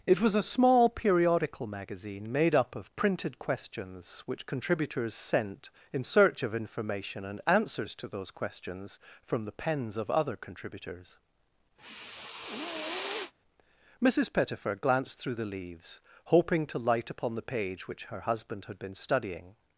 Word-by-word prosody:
It 185 - +7
was 225 -1 +5
a 210 -1 +4
small 250 0 +7
periodical 170 - +3
magazine 100 +1 -9
made 155 +4 +4
up 125 - +3
of 105 -4 -11
printed 180 -9 0
questions 95 -2 -6
which 130 - -7
contributors 135 -5 -1
sent 100 -5 -1 0.2
in 140 -3 -2
search 200 - +6
of 115 - -2
information 105 -2 -5
and 100 +1 -8
answers - - +3
to - - -9
those 95 -2 -8
questions 95 +2 -8 0.3
from 110 - -3
the 105 - -7
pens 130 -3 -3
of 110 - -4
other 155 -3 +2
contributors. 90 +1 -12 2.8
Missus - - +5
Pettifer 100 - 0
glanced 130 +6 +1
through 130 - -4
the 115 0 -4
leaves, 90 -4 -9 0.2
hoping 165 -1 +5
to - - -4
light 120 -1 +1
upon 125 -4 -4
the 110 - -5
page 95 -3 -4
which - - -9
her - - -10
husband 115 -3 -4
had 105 -3 -12
been 95 +1 -10
studying. 95 - -2
115 Hz, 145 wpm, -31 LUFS, 100-155 Hz, 2.8 s, It